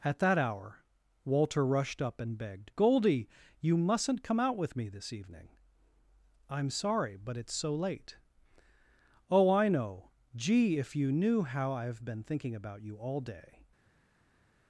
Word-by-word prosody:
At 145 -1 -1
that 190 -1 +5
hour 105 -8 -3 0.4
Walter 145 +1 +2
rushed 135 0 0
up 115 -2 -4
and 115 -2 -6
begged, 105 -3 -11
"Goldie, 210 - +4 0.3
you 165 +2 +3
mustn't 230 +8 +1
come 225 0 0
out 255 -1 +1
with 160 -6 -4
me 115 -4 -5
this 100 +3 -10
evening." 90 -6 -14 1.0
"I'm 140 0 -3
sorry, 200 - -1
but 120 +5 -9
it's 115 -2 -9
so 150 -2 -1
late" 170 -2 -5 1.1
"Oh, 190 +1 +7
I 205 +2 +5
know. 105 - -2 0.3
Gee! 205 - +3
if 140 +2 -5
you 140 -2 +1
knew 210 +9 +3
how 135 -3 -2
I've 120 -2 -6
been 110 -3 -8
thinking 135 -3 -5
about 105 -1 -11
you 105 0 -12
all 130 +6 -5
day! 120 -4 -14
135 Hz, 155 wpm, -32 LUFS, 115-185 Hz, 1.1 s, Oh